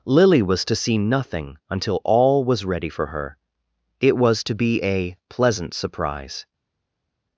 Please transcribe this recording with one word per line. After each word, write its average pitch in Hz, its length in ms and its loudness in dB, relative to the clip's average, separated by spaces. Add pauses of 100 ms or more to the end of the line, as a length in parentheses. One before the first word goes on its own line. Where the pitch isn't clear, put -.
Lily 160 360 6
was 92 240 0
to 113 100 0
see 113 220 -2
nothing 101 600 -4 (120)
until 95 340 -2
all 131 400 2
was 120 220 -2
ready 85 240 -4
for 76 180 -6
her. 73 300 -8 (640)
It 127 180 2
was 117 280 2
to 117 100 -4
be 117 280 -2
a 92 320 -2 (140)
"pleasant 104 460 -2
surprise". 73 720 -8 (920)